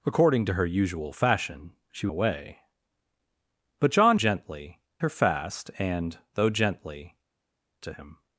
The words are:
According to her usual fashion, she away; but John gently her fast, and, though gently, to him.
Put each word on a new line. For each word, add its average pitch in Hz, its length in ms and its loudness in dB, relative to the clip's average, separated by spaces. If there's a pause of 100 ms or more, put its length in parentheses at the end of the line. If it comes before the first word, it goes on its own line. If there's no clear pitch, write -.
According 139 420 4
to 92 80 -2
her 90 120 0
usual 85 480 -2
fashion, 87 600 0 (180)
she - 160 -6
away; 87 520 -2 (1200)
but - 140 2
John 220 260 6
gently 87 680 -2 (200)
her 160 100 0
fast, 82 680 -2
and, 85 400 -2 (180)
though 107 160 2
gently, 90 680 -4 (640)
to 82 100 -10
him. 76 300 -16 (200)